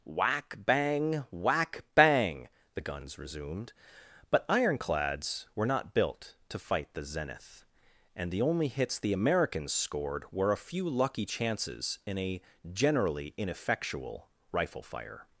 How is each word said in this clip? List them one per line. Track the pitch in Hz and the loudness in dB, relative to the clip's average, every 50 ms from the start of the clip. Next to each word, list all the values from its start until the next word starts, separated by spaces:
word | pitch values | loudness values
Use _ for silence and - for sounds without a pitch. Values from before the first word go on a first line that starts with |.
| _ | _
"Whack | - 78 82 95 120 139 147 - _ - | -6 -2 0 2 2 0 -2 -6 _ -16
bang, | - 98 - 127 143 143 147 147 143 151 156 156 151 127 - | -2 2 4 4 4 4 2 2 2 2 0 0 -2 -4 -8
whack | - 85 87 123 143 160 165 - - - - _ _ | -8 0 2 2 2 2 0 -2 -4 -14 -14 _ _
bang," | - 151 160 147 131 110 87 73 65 62 - _ _ _ _ _ | 8 10 10 8 6 4 2 -2 -6 -12 -16 _ _ _ _ _
the | - | -6
guns | 76 - 71 71 69 67 - | -6 -6 -6 -6 -8 -10 -12
resumed, | - 73 71 78 76 73 71 80 98 120 - - _ - - - - - - - - - _ | -12 -12 -10 -8 -8 -6 -6 -6 -6 -8 -10 -14 _ -20 -20 -20 -20 -20 -20 -20 -20 -2 _
but | - 143 - - | 2 2 2 2
ironclads | 180 247 254 202 147 - - - 80 76 73 71 71 76 - - - - - _ _ | 2 2 4 2 2 0 0 -2 0 0 0 -2 -4 -4 -6 -8 -8 -10 -12 _ _
were | 104 107 | 0 0
not | 123 135 127 - 95 _ | 2 2 0 -2 0 _
built | 117 95 71 - _ - - - _ _ _ | 2 2 2 0 _ -16 -20 -20 _ _ _
to | - | -10
fight | 95 - - 95 85 71 _ - | -10 -2 0 0 0 0 _ -8
the | 80 73 | -8 -8
zenith, | 71 76 78 76 69 64 - - - - - - _ _ _ _ _ _ _ _ _ _ | -6 -6 -6 -6 -6 -8 -12 -16 -20 -20 -20 -20 _ _ _ _ _ _ _ _ _ _
and | 90 90 87 | -6 -4 -2
the | 90 98 | 0 0
only | 120 151 170 170 160 | 2 2 2 0 0
hits | 135 117 131 131 - - | -2 0 -2 -2 -2 -2
the | - - 107 98 | -4 0 0 0
Americans | 92 104 135 180 185 160 - - 82 73 69 - | 2 4 4 4 4 2 0 -2 -6 -4 -2 -4
scored | - - - - 73 73 71 71 73 - - | -4 -2 -2 -4 -4 -4 -4 -4 -6 -8 -6
were | - 92 95 104 | -2 0 2 2
a | 104 | 2
few | - - - 170 185 185 170 | 0 -2 -8 -6 -4 -4 -2
lucky | 135 123 127 135 - - 104 | 0 0 0 0 0 -6 -6
chances | - - - 117 113 110 101 - - 62 57 65 - - - _ | -6 -4 -2 -2 -2 -2 -4 -6 -8 -8 -8 -8 -8 -8 -8 _
in | 101 98 | -6 -4
a | 95 95 92 92 90 - - - _ - 82 | -4 -2 -4 -6 -6 -10 -18 -20 _ -16 -10
generally | 90 98 127 147 156 131 104 85 73 71 73 76 - | -2 2 2 4 4 4 2 2 0 -2 -6 -8 -6
ineffectual | - 107 92 85 - - - 117 - - - - 71 65 60 55 - - _ _ _ _ _ | -4 -4 -4 -4 -4 -2 -2 -2 -2 -2 -8 -6 -6 -8 -8 -10 -12 -14 _ _ _ _ _
rifle | - 87 82 - - - | -2 0 0 0 -4 -12
fire. | - - - 60 55 55 55 - - _ _ _ | -12 -10 -10 -10 -10 -12 -14 -16 -18 _ _ _